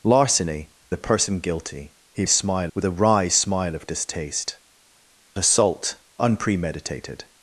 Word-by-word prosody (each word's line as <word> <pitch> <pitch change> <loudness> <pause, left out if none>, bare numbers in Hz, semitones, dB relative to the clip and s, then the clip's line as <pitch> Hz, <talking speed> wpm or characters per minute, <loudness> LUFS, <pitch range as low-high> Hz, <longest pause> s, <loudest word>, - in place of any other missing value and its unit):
"Larceny 95 - +3 0.2
the - - -4
person 95 -2 +1
guilty," 80 -4 -8 0.2
he - - -3
smile, 95 -3 +2
with 100 - -4
a 95 - 0
wry 100 0 +3
smile 95 -2 +2
of 80 - -11
distaste. 75 -3 -5 0.8
"Assault - - +3 0.2
unpremeditated." 100 -8 -3
95 Hz, 115 wpm, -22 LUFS, 80-100 Hz, 0.8 s, Larceny